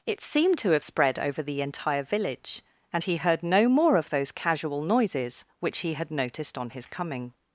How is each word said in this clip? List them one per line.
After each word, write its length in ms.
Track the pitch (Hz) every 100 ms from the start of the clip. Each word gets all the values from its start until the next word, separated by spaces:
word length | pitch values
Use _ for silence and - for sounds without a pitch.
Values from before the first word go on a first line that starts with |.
It 140 | - -
seemed 360 | - 294 349 339
to 120 | 196
have 140 | 151
spread 360 | - - 139 127
over 240 | 139 143
the 180 | 143 139
entire 420 | 139 - 156 143
village, 600 | 139 214 180 123 - - _ _ _
and 120 | 175
he 140 | 180 170
heard 260 | 175 165
no 260 | 170 190 240
more 280 | 262 330 196
of 140 | -
those 220 | 143 139
casual 500 | - 170 160 156 143
noises 640 | 156 233 214 135 123 - - _
which 180 | 175 -
he 160 | 170
had 160 | 151 160
noticed 480 | 151 127 - 151 135
on 120 | 120
his 160 | 127 -
coming. 460 | - 175 127 123 _ _